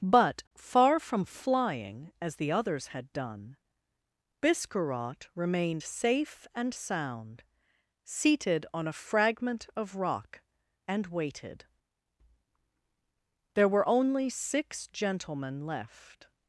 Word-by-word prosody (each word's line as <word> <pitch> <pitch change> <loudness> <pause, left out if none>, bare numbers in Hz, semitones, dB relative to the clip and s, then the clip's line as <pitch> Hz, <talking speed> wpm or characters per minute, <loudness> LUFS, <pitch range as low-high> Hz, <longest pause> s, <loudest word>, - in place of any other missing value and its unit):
But, 215 +6 +6
far 260 +5 +6
from 225 - -2
flying, 165 - -1
as 170 -4 -4
the 150 -1 -2
others 160 - 0
had 130 +1 -10
done, 120 -1 -8 0.8
Biscarrat 155 - 0
remained 175 -2 0
safe 250 - 0
and 245 +1 -2
sound, 125 - -6 0.6
seated 265 - +2
on 165 -1 -3
a 160 - -4
fragment 225 +6 +1
of 210 -3 -5
rock, 190 -2 -3 0.5
and 200 +2 -1
waited. 165 -6 -6 1.9
There 205 -1 +8
were 200 0 +4
only 265 +2 +4
six 280 +5 -3
gentlemen 150 -9 -4
left. 150 -9 -10
185 Hz, 100 wpm, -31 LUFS, 145-240 Hz, 1.9 s, There